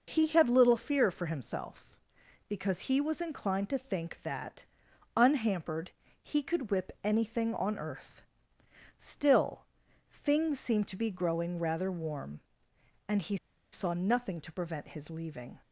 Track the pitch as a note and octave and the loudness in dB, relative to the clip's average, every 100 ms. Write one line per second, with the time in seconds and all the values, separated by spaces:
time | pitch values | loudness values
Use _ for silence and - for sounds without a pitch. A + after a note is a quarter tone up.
0 | - - D#4 E4 B3 B3 A#3+ A#3 - C#4+ | -2 0 4 6 6 6 6 6 2 2
1 | G#3+ - D#3+ D3+ - - - - - _ | 2 2 -4 -4 -4 -6 -6 -14 -20 _
2 | _ _ - _ _ G3+ G3+ F3+ - C4 | _ _ -20 _ _ -4 -2 -2 0 0
3 | D4 D#4 E4+ C#4+ G3+ F#3+ G#3 C4+ - F3+ | 0 -2 -4 -4 -2 0 0 -4 -2 -4
4 | E3 - D#3 C3+ C3+ - - _ _ _ | -4 -8 -6 -6 -8 -14 -20 _ _ _
5 | _ - B3+ C#4+ A3 F#3 - D#3+ F3+ _ | _ 4 4 4 0 -2 -4 -6 -6 _
6 | _ _ - D4 C#4 F4 A3 F#3+ - - | _ _ -4 -4 0 -4 0 -2 -2 -6
7 | G#3 G#3+ A3 - A3+ - G3 G#3 D#3 C3+ | 0 0 0 -2 -2 -2 -2 -2 -6 -10
8 | - - _ _ _ _ _ - - _ | -14 -20 _ _ _ _ _ -20 -20 _
9 | - - C#4+ A#3 - - _ _ _ _ | -14 0 4 6 4 -6 _ _ _ _
10 | _ - - D4 D#4+ C#4 - G#3+ G#3 F#3+ | _ -4 2 2 2 -2 0 0 0 -2
11 | A3+ F3+ F3 E3 E3+ F3 E3 D#3+ F#3+ F3+ | -4 -2 -2 0 -2 -2 -2 0 -2 -2
12 | D#3+ D3 C3+ D3 _ _ _ _ _ _ | -4 -6 -8 -12 _ _ _ _ _ _
13 | - G#3 - G3+ _ _ _ - F3+ F3 | -2 -2 0 -6 _ _ _ -4 -2 0
14 | F#3 A#3+ - E3+ - - E3+ D#3 - D3+ | 2 2 0 -8 -8 -8 -4 -6 -6 -12
15 | D3 D#3+ E3 C3+ B2 - _ | -8 -8 -8 -8 -12 -14 _